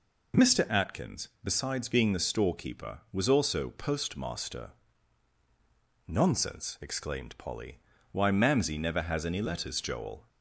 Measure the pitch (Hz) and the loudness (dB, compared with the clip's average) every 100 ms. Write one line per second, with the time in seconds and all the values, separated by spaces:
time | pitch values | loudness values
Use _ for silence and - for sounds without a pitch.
0 | _ _ _ - 254 - - 104 92 - | _ _ _ 6 6 6 4 2 0 -6
1 | 55 50 - _ 95 - 131 131 113 123 | -12 -10 -14 _ -4 -2 -2 -4 2 4
2 | 110 92 - - 95 - 69 - 53 53 | 4 2 0 2 2 2 -8 -8 -10 -12
3 | _ 92 101 139 139 85 64 - - 143 | _ -2 4 4 4 -2 -4 -6 -4 -4
4 | - 67 64 58 - 64 53 - _ _ | -4 -6 -6 -6 -8 -10 -12 -18 _ _
5 | _ _ _ _ _ _ _ _ _ _ | _ _ _ _ _ _ _ _ _ _
6 | - 82 135 127 - - - - - - | -4 2 4 4 -2 -6 -12 -10 -8 -6
7 | 76 67 60 - - 58 62 - _ _ | -4 -6 -6 -10 -10 -8 -10 -16 _ _
8 | _ 95 101 98 123 143 80 76 82 82 | _ 0 2 4 4 4 0 -2 0 -2
9 | 82 80 82 90 123 170 - - - 60 | -2 -2 -2 -2 -4 -4 -6 -6 -6 -6
10 | 53 53 - _ | -6 -10 -18 _